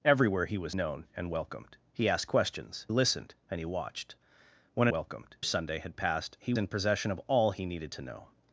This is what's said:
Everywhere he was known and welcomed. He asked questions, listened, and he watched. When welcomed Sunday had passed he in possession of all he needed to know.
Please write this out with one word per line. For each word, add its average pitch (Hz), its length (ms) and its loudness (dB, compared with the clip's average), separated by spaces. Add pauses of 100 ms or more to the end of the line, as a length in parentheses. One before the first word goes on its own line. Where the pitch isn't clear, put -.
Everywhere 113 440 6
he 104 100 -2
was 87 180 -4
known 78 340 -4 (100)
and 90 120 -4
welcomed. 80 480 -6 (160)
He 113 160 2
asked 87 200 0
questions, - 600 -2
listened, 120 460 0 (160)
and 87 80 -4
he 82 60 -4
watched. 82 500 -8 (600)
When 120 120 6
welcomed 78 540 -4
Sunday 80 380 -2
had - 180 -10
passed 82 420 -2
he - 160 -2
in 104 120 0
possession 104 440 0
of 90 160 -4
all 113 240 4
he 95 140 -6
needed 82 260 -6
to - 100 -10
know. 62 280 -12 (240)